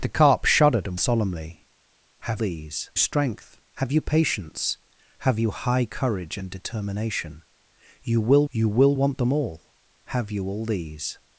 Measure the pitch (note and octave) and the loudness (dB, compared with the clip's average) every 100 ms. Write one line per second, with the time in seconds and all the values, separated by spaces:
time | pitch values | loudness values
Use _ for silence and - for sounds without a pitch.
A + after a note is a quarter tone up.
0 | B2 - D3 A#2 - - D3 A#2+ F2 F2+ | -4 4 4 6 2 4 4 4 -2 -2
1 | - A#2 G2+ E2+ D#2 D#2+ _ _ _ _ | 0 2 0 -2 -8 -14 _ _ _ _
2 | _ _ - G#2+ G#2+ E2 D2+ - - - | _ _ -8 -2 -2 -4 -8 -10 -6 -4
3 | - D3 C#3+ - - - _ - B2 D3 | -2 0 -2 -4 -14 -20 _ -6 0 0
4 | - D#3 E3 - E2 - - - _ _ | 2 2 2 -2 -8 -6 -6 -8 _ _
5 | _ _ C3 A2+ A2+ - B2+ B2+ A#2+ - | _ _ -2 2 0 -2 -2 0 -2 -2
6 | C3 G2 E2+ - F#2 F#2 - A2 G2+ G2+ | -2 -2 -6 -8 -8 -8 -8 -6 -4 -4
7 | A2 - D#2 D2+ _ _ _ _ _ _ | -4 -4 -8 -14 _ _ _ _ _ _
8 | - A2+ A2 C#3+ D3 A2+ A2 G#2+ C#3 C3+ | 0 0 6 4 4 0 2 6 4 4
9 | C#3 C3 A#2+ D3 A#2+ E2 _ _ _ _ | 0 0 0 0 -2 -8 _ _ _ _
10 | - B2+ G#2+ G2+ F#2+ G2+ A2+ G2+ D#2+ D#2 | -6 -4 -2 -4 -2 -4 -2 -2 -4 -8
11 | - - _ | -10 -12 _